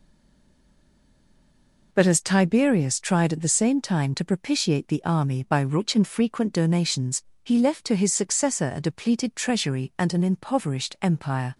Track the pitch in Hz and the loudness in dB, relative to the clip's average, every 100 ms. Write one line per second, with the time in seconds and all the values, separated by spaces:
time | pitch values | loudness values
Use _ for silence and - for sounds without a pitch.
0 | _ _ _ _ _ _ _ _ _ _ | _ _ _ _ _ _ _ _ _ _
1 | _ _ _ _ _ _ _ _ _ - | _ _ _ _ _ _ _ _ _ 2
2 | 180 170 - 190 180 226 285 214 135 - | 4 2 2 2 4 2 4 2 0 -4
3 | - 175 165 160 160 - 226 277 - 170 | 0 2 2 0 -2 0 2 0 0 0
4 | 139 139 180 190 - 285 - 139 - 156 | 0 -4 -4 -4 -2 -2 0 0 0 -4
5 | - 165 139 127 131 147 135 151 208 233 | 0 0 0 -2 0 0 0 -2 0 0
6 | 190 - 233 - 220 175 165 175 165 - | 0 0 -2 0 -2 0 2 2 0 -2
7 | 127 - - _ - 240 254 320 - 202 | -4 -6 -10 _ 0 2 2 0 -2 0
8 | 196 - 196 - 285 - 143 - 156 - | 2 0 -2 -2 -2 0 -4 -2 -6 -4
9 | 233 233 247 - - 233 147 131 127 - | -2 0 -2 -4 -4 -2 -2 -4 -6 -2
10 | 175 175 185 185 - 269 151 131 - - | 0 2 0 -2 -2 -4 -2 -4 -6 -4
11 | 190 160 143 131 127 | 0 0 -2 -4 -4